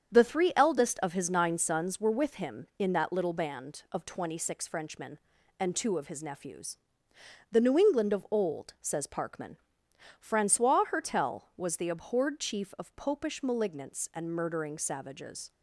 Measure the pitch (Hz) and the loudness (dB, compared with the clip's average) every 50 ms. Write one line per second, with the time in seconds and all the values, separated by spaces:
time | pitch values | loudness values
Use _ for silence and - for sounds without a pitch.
0 | _ _ 202 226 233 - - 302 349 359 - - 277 320 294 240 240 233 - - | _ _ 6 6 6 6 2 2 2 4 6 6 4 6 6 2 2 0 0 -2
1 | - 180 160 190 180 170 185 175 170 170 170 165 - - 160 160 165 185 185 - | -4 -2 -2 -2 -2 0 2 2 2 2 2 0 0 0 0 0 0 -2 -4 0
2 | 208 220 220 240 302 277 - - 175 139 107 117 160 _ _ _ 202 185 180 165 | 0 0 2 2 0 -2 -2 -8 -8 -8 -8 -12 -16 _ _ _ 0 2 2 2
3 | 156 - - 185 175 175 170 170 170 147 139 123 127 139 - - - _ - 180 | 0 0 0 -2 -2 -2 0 -2 -4 -4 -4 -8 -10 -12 -14 -16 -14 _ -8 -8
4 | - - - - 175 165 160 170 - - 165 - - - - 165 160 156 - - | -8 -8 -6 -6 -4 -4 -4 -6 -6 -6 -6 -8 -8 -8 -6 -8 -6 -8 -10 -12
5 | 143 123 147 - _ _ _ _ _ _ _ _ 190 180 180 - - 233 185 156 | -12 -14 -14 -18 _ _ _ _ _ _ _ _ -2 -2 -2 0 0 0 0 0
6 | 143 - 165 135 156 151 143 - - 139 80 - - - - _ _ _ _ _ | -2 -6 -10 -8 -8 -10 -10 -10 -12 -16 -14 -12 -12 -12 -12 _ _ _ _ _
7 | _ _ _ - - - - - - _ - 226 233 247 269 330 403 427 320 240 | _ _ _ -20 -20 -20 -20 -20 -20 _ 4 4 6 6 6 8 6 8 6 6
8 | 208 208 208 196 - - 208 214 196 165 - 110 - - - _ - - - 151 | 4 2 2 0 0 0 0 2 2 2 0 -4 -10 -16 -20 _ -6 -4 -2 -2
9 | 139 - - - 135 113 - - 123 87 - _ _ _ _ _ _ _ _ _ | -4 -4 -6 -6 -6 -6 -8 -12 -12 -14 -14 _ _ _ _ _ _ _ _ _
10 | - - - _ - - 220 214 208 202 - - 240 254 294 359 427 - - 320 | -20 -20 -20 _ -6 0 2 2 4 4 4 4 6 6 6 6 4 2 0 -4
11 | - - - 196 147 123 113 104 _ _ _ - 175 180 175 - 175 170 170 165 | -4 0 0 2 2 2 -2 -6 _ _ _ -4 -4 -2 -2 -2 -2 -2 -2 -4
12 | - - 240 247 262 302 294 - - - - 202 202 - - - 180 - _ - | -6 -2 0 0 2 0 -2 -4 -6 -4 -4 -4 -6 -6 -8 -12 -12 -12 _ -6
13 | - 277 285 285 - 311 - - - 254 240 233 214 202 156 139 135 131 - - | -4 -4 -2 -2 -4 -6 -6 -4 -2 -2 0 0 0 -2 -2 -8 -12 -10 -8 -8
14 | - - - 165 165 165 170 170 165 170 165 160 156 151 151 160 - - 156 139 | -8 -6 -6 -8 -6 -4 -2 -2 -2 -2 -2 -4 -4 -6 -6 -6 -4 -4 -4 -6
15 | - 135 135 - 143 120 - - - - _ _ | -8 -12 -14 -12 -14 -12 -12 -14 -14 -14 _ _